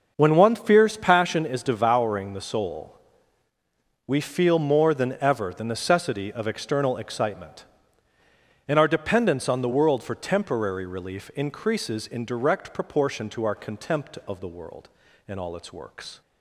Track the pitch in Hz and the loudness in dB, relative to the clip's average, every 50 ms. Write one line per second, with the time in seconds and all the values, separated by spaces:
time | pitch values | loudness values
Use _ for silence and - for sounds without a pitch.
0 | _ _ _ - 147 151 156 165 190 226 233 - - - 208 214 220 208 - - | _ _ _ 4 4 6 8 8 8 6 6 0 4 6 6 8 8 6 0 -2
1 | - - 180 175 180 - - 170 160 131 131 123 - 139 120 101 117 113 120 123 | 4 6 6 6 4 2 0 -2 -2 -2 -4 -2 -2 -2 0 2 4 4 4 4
2 | 120 110 104 98 95 98 98 95 - - - 113 104 87 76 78 - - - _ | 2 0 -2 -4 -4 -6 -10 -10 -8 -4 -4 -4 -4 -4 -6 -10 -12 -16 -20 _
3 | _ _ _ _ _ _ _ _ _ _ _ _ _ _ _ _ _ _ _ _ | _ _ _ _ _ _ _ _ _ _ _ _ _ _ _ _ _ _ _ _
4 | _ - 135 147 143 - - - 180 175 170 160 151 143 143 151 156 160 151 131 | _ -2 -2 -2 -2 -4 -2 2 4 4 4 4 4 4 4 4 4 4 2 2
5 | 127 127 127 - 139 139 139 113 104 90 87 - 110 117 117 - - - 175 170 | -2 -2 -2 0 2 2 2 2 -2 -6 -6 -6 -6 -6 -6 -6 2 2 2 2
6 | - - 117 101 95 104 - 117 107 110 104 - - - 147 143 143 127 123 - | 2 -4 -4 -4 -6 -8 -8 -6 -6 -6 -6 -6 -6 -2 -2 0 0 0 -2 -4
7 | 107 - - - 117 107 98 95 87 80 - - - _ _ _ _ _ _ _ | -8 -10 -4 -2 -2 -4 -4 -10 -16 -18 -20 -20 -20 _ _ _ _ _ _ _
8 | _ _ _ _ _ _ _ _ _ _ _ _ _ - 147 151 156 151 165 156 | _ _ _ _ _ _ _ _ _ _ _ _ _ 2 4 4 4 4 2 -2
9 | - - - 233 240 214 143 127 - - 127 127 127 123 120 139 151 160 139 120 | 0 0 0 2 4 2 0 0 0 -2 -2 0 0 0 2 2 4 4 2 0
10 | - - 117 - - - 185 202 202 - 135 113 107 98 92 95 92 90 90 95 | -4 -8 -10 -8 -4 -2 -2 -2 0 -2 -2 -2 -2 -2 -4 -4 -8 -8 -8 -10
11 | 90 92 95 98 - - - 139 143 147 - - - 214 226 202 - - 113 110 | -8 -8 -10 -10 -12 -10 -6 -6 -6 -6 -6 -4 -2 -2 -2 -2 -4 -6 -6 -6
12 | - - - 120 120 110 123 117 123 151 185 185 - - - - 180 - - 151 | -6 -8 -8 -8 -6 -6 -4 0 0 0 0 0 -4 -12 -10 -10 -10 -2 0 0
13 | 139 135 - - 110 107 - 120 110 107 101 - - - 107 - - - 170 151 | 0 0 -2 -6 -10 -8 -6 -4 -2 -2 -2 -4 -8 -12 -12 -12 -4 -4 -4 -4
14 | 135 - - - - - 101 90 98 90 85 85 82 - - - - - _ _ | -4 -10 -18 -16 -10 -10 -10 -10 -10 -12 -12 -12 -14 -14 -16 -18 -20 -20 _ _
15 | _ _ _ _ _ - 101 95 90 87 87 85 - - - 85 65 - _ - | _ _ _ _ _ -12 -10 -8 -8 -8 -10 -12 -14 -14 -16 -14 -16 -16 _ -18
16 | - - - - _ _ _ _ | -18 -18 -18 -20 _ _ _ _